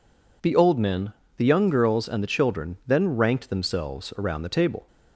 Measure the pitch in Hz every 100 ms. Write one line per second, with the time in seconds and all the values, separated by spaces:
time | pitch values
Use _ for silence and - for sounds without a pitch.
0 | _ _ _ _ 175 156 175 139 104 92
1 | 104 - _ - 123 165 202 135 117 110
2 | - 110 101 - 131 82 78 90 - 139
3 | 190 117 113 127 - 95 90 92 73 69
4 | - - 98 78 82 - 170 - - _
5 | _